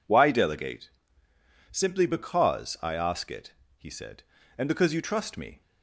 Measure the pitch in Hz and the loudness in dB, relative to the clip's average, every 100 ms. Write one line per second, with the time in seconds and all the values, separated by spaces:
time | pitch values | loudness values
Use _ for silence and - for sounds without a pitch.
0 | - 110 151 120 85 76 69 60 - _ | 6 6 6 4 2 0 -8 -10 -18 _
1 | _ _ _ _ _ _ _ - 190 185 | _ _ _ _ _ _ _ -4 -4 0
2 | 175 165 - 180 120 60 60 - 82 82 | 0 0 -2 2 2 2 -8 -8 -6 -2
3 | 87 85 - 58 - _ _ _ - - | -2 -2 -8 -14 -14 _ _ _ -18 -14
4 | 52 - _ _ _ - 139 156 175 160 | -16 -16 _ _ _ -8 -4 2 2 0
5 | - 214 - - 62 - _ _ | -2 -4 -6 -12 -14 -16 _ _